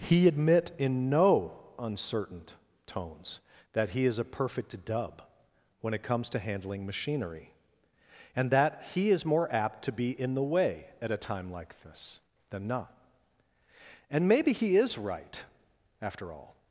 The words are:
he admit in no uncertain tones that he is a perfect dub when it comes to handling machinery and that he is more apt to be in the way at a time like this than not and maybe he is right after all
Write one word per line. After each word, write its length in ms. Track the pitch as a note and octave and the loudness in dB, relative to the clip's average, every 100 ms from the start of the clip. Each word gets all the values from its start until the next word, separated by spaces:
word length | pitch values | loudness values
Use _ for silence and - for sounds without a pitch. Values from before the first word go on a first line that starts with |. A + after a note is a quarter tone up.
he 260 | - F3 F3+ | 4 6 6
admit 440 | D3 D3+ E3+ E3+ - | 6 4 4 2 -2
in 320 | C3+ B2+ C3 | 0 0 2
no 480 | D3 G3 C#3+ E2+ - - - | 4 6 6 2 -12 -18 -8
uncertain 640 | A#2 G2+ - A2+ F#2+ F2 E2 - _ _ | -6 -4 -4 -4 -4 -10 -16 -20 _ _
tones 540 | - G#2 E2+ D2 - - _ - _ | -10 -8 -8 -12 -14 -14 _ -20 _
that 180 | A2+ G#2+ | -2 -2
he 140 | G#2 | 0
is 140 | C3 A2 | 0 0
a 60 | |
perfect 580 | A#2 - C3 - - G2+ | -6 -4 -4 -4 -8 -12
dub 380 | - A2+ G2+ - - _ _ _ _ _ | -4 -4 -4 -12 -20 _ _ _ _ _
when 140 | A2 | -4
it 100 | G#2+ | -4
comes 260 | - A#2+ A#2+ | 0 -2 0
to 100 | A#2+ | -4
handling 460 | G2+ G2 F#2+ G2 | -4 -4 -4 -6
machinery 680 | G2 - - D3 F#2 D#2+ - _ _ _ _ _ _ - - | -6 -6 -4 -2 -4 -8 -14 _ _ _ _ _ _ -20 -8
and 160 | - C3 | -2 4
that 340 | C3+ D3+ - - | 4 4 0 -6
he 160 | F3+ G#3 | 0 4
is 160 | F3 | 2
more 260 | D#3+ D#3 E3+ | 4 2 2
apt 320 | A#2+ G#2+ - | 0 0 -2
to 60 | - | -6
be 280 | A2+ A#2+ C3 | -2 -2 -2
in 160 | B2+ | -2
the 80 | C3 | -2
way 440 | C#3 F3 D#3 D#2+ - - | 0 2 2 -2 -14 -10
at 100 | A2+ | -4
a 60 | G#2+ | -4
time 340 | - G2 F#2 | -4 -6 -6
like 300 | F2 E2+ - | -10 -12 -18
this 360 | E2+ D2+ - - _ _ _ | -20 -16 -16 -16 _ _ _
than 180 | G2+ G2+ | -8 -4
not 260 | B2+ F2 - _ _ _ _ _ _ _ - - - _ | -6 -6 -18 _ _ _ _ _ _ _ -20 -20 -20 _
and 180 | D3 F3+ | 0 4
maybe 260 | B3 D#4 | 4 4
he 240 | A3+ A3 F#3 | 2 4 4
is 200 | B3 - | 4 -2
right 460 | G2+ E2 - - - _ _ _ _ _ | -6 -8 -10 -16 -16 _ _ _ _ _
after 300 | G#2 - F2+ | -10 -8 -12
all 240 | D2+ A#1+ _ _ | -12 -16 _ _